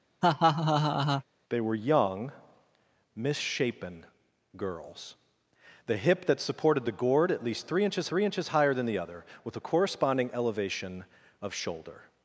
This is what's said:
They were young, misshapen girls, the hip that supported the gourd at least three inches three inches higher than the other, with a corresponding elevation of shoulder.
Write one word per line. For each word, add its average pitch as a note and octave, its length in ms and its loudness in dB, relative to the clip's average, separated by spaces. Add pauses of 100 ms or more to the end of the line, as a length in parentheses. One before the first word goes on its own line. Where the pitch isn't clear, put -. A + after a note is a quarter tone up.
(1500)
They A#2+ 120 0
were A2 140 0
young, A2 580 2 (800)
misshapen A2 920 -4 (500)
girls, E2 580 -10 (720)
the A2 100 0
hip E3 280 2
that C#3+ 160 2
supported D3 440 0
the A#2+ 60 0
gourd C3+ 400 2
at A#2 140 -2
least A#2 240 -6
three F#3+ 160 0
inches F#3+ 240 -4
three F#3 160 0
inches F#3+ 240 -4
higher D3 260 2
than B2+ 120 -2
the G#2+ 120 0
other, E2+ 260 -6 (200)
with A2+ 120 -10
a A#2 40 -8
corresponding C#3 760 0
elevation G2 720 -4 (360)
of G2+ 120 -8
shoulder. D#2+ 520 -8 (180)